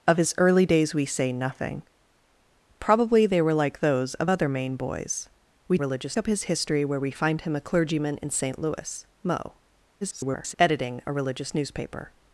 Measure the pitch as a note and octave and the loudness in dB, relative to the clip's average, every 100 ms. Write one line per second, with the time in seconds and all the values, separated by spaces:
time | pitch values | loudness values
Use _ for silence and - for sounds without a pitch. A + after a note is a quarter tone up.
0 | - E3+ E3 - F3+ F#3 F#3 D#3+ D#3 D3+ | 4 4 2 4 4 6 4 4 2 0
1 | C#3 - C3 B2 C3 - A#2+ - - _ | -2 -2 -2 -2 -6 -6 -8 -8 -14 _
2 | _ _ _ _ _ _ _ _ - A3 | _ _ _ _ _ _ _ _ 2 4
3 | A#3 A3+ A3 F#3 D#3+ D#3 C#3+ - D3+ B2+ | 6 4 6 4 4 2 0 0 0 2
4 | B2+ - E3+ F#3 D3 C3+ C3 C3 C3 - | -2 -2 0 0 0 -2 -4 -6 -6 -6
5 | - - - _ _ _ - F3+ C#3 C3 | -6 -8 -10 _ _ _ -2 0 0 -4
6 | C#3 - D#3 G#2 - D#3+ - D3+ C#3+ C#3 | -4 -4 -2 -2 -2 -2 0 0 0 0
7 | C#3 - D#3 D#3 E3 D3 - F3+ D#3 D#3 | -2 0 0 0 -2 -4 0 0 2 0
8 | D3 D3 - - C3 - D#3 - - - | -2 -4 -6 -4 -4 -2 -4 -4 -8 -14
9 | - _ F3+ D#3+ - _ _ _ _ _ | -18 _ -4 -4 -6 _ _ _ _ _
10 | G3 - C3 C3+ - - F3 D3 B2 B2 | -10 -6 -6 -4 -8 2 4 4 -2 -8
11 | - C#3+ C3 B2+ C#3 D#3 C#3 - - - | -6 -4 -4 -6 -4 -4 -4 -6 -10 -10
12 | - _ _ | -14 _ _